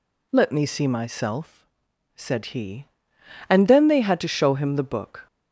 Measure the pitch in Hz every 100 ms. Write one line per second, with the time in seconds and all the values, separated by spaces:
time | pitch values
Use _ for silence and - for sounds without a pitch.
0 | _ _ _ 262 208 147 147 - 143 120
1 | 117 - 110 123 160 _ _ _ _ _
2 | _ - - 120 - 127 98 107 - _
3 | _ _ - - - 190 196 269 302 285
4 | 208 175 170 - 143 135 143 143 135 113
5 | 98 - - _ _